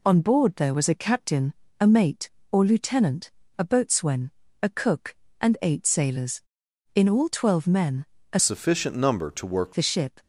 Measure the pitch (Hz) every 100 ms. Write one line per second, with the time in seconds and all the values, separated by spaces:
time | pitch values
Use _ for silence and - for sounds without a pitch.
0 | 196 180 165 277 240 - 143 139 160 160
1 | - 247 - 143 135 - - _ 208 220
2 | 170 - - _ _ 196 196 220 - 262
3 | 180 131 - - - - 175 247 - -
4 | 156 127 127 _ - _ 208 - 233 220
5 | - _ - _ 233 226 180 143 - -
6 | 139 131 127 - _ _ _ _ _ -
7 | 196 220 330 - 226 170 175 185 160 131
8 | 147 - _ 196 - - - 170 139 123
9 | 135 107 76 - 95 92 90 - 156 190
10 | 131 _